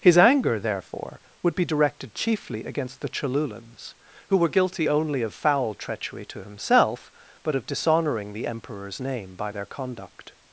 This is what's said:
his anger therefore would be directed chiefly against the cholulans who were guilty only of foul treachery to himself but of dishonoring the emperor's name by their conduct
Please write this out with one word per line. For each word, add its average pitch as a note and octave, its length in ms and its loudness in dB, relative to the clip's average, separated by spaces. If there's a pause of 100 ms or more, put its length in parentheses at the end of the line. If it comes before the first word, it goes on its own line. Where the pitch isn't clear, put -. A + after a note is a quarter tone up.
his E3+ 160 8
anger F3+ 420 6
therefore - 600 -6 (220)
would E3+ 120 0
be F#3 80 0
directed D3 520 0
chiefly B2+ 500 -4
against B2+ 360 -6
the C3+ 80 -6
cholulans A#2 840 -6 (360)
who G3 80 4
were E3+ 120 4
guilty F3+ 400 0
only D3 340 0
of G#2+ 120 -2
foul C#3 420 0
treachery - 520 -8
to - 160 -12
himself A2+ 680 2 (320)
but D3+ 120 -2
of A#2+ 120 -4
dishonoring C#3+ 640 0
the G#2+ 160 -6
emperor's A2 540 -8
name A#2 340 -6
by G#2 160 -6
their G2+ 140 -6
conduct B2 680 -12 (200)